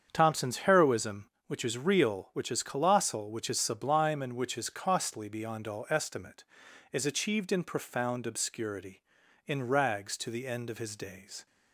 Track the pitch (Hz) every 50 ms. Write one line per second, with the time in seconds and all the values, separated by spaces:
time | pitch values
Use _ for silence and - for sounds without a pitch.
0 | _ _ - - 160 160 147 - - 127 117 - - 196 190 185 165 139 120 110
1 | - 110 101 101 98 _ _ _ _ _ 151 - - 117 107 123 139 180 202 185
2 | 143 110 101 95 90 _ _ 143 123 - 123 - - - - 139 156 180 202 196
3 | - - - 110 104 104 110 113 - - 117 - - - 117 104 - 131 151 156
4 | 156 156 151 143 135 123 120 120 127 - - 120 107 - _ - - 190 185 165
5 | - - - 117 107 104 107 110 110 113 113 110 107 113 104 107 120 - 156 151
6 | - - - 110 92 101 - - - _ - - - - - - - _ - 139
7 | 120 147 139 - - 208 208 214 190 185 202 180 170 - - 143 - - - 123
8 | 123 123 123 123 117 117 104 - - - - - 113 107 101 95 90 95 95 _
9 | _ _ _ _ _ _ _ _ _ - 147 139 127 120 135 143 139 123 107 101
10 | 95 92 - - - 123 113 120 131 131 120 120 120 117 113 104 117 107 104 104
11 | 101 92 92 95 98 - - - - _ _ _ _ _